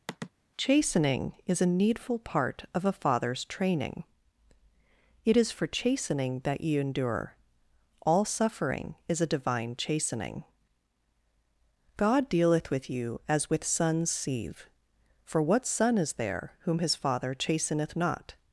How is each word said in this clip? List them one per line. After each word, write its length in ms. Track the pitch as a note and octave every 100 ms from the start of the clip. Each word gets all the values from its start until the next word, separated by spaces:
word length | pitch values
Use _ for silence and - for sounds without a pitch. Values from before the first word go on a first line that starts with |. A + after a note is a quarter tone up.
| - - - _ _ -
Chastening 760 | - C#4+ D4 F#3 D3 C3 - - -
is 140 | F3+
a 60 | F3+
needful 520 | F3+ G#3 A3+ - A#3
part 460 | - D#3 B2+ - -
of 100 | F3+
a 80 | G3
father's 520 | - D3+ A#2+ B2 B2+
training. 600 | - - F#3 E3 A2+ - - _ _ _ _ _ _ _ _ _ _ _
It 120 | - A3+
is 140 | A3
for 160 | - E3
chastening 720 | - B3 F3 - C#3+ C3 B2+
that 200 | C#3+ C#3
ye 180 | D#3+ D3
endure; 580 | C#3 C#3 B2+ G#2+ - _ _ _ _ _ _ _ -
all 180 | F3
suffering 720 | G#3+ - A3 - C#3+ - - - -
is 120 | D#3+
a 60 | D#3+
divine 500 | D3 C3 A#2+ A#2 A#2+
chastening. 680 | - D#3 - A#2 C2+ - - _ _ _ _ _ _ _ _ _ _ _ _ _ _ -
God 320 | G#3 C4+ C4+
dealeth 420 | E3+ E3+ E3 -
with 180 | C3+ -
you 320 | B2+ A#2 - -
as 220 | D3+ -
with 140 | D#3
sons; 460 | - - E3 D#3+ E3+
sieve 580 | - - B2+ E2 - - _ _ _ _ _
for 180 | - D#3+
what 240 | D3+ A#3 -
son 320 | - A3+ A3+
is 160 | D3+
there 380 | - A2 F2+ - _
whom 180 | - E3
his 160 | D#3+
father 400 | - C#3+ B2+ B2+
chasteneth 600 | C3+ - D#3+ - D3+ D3+ E3
not? 380 | E3+ - - - _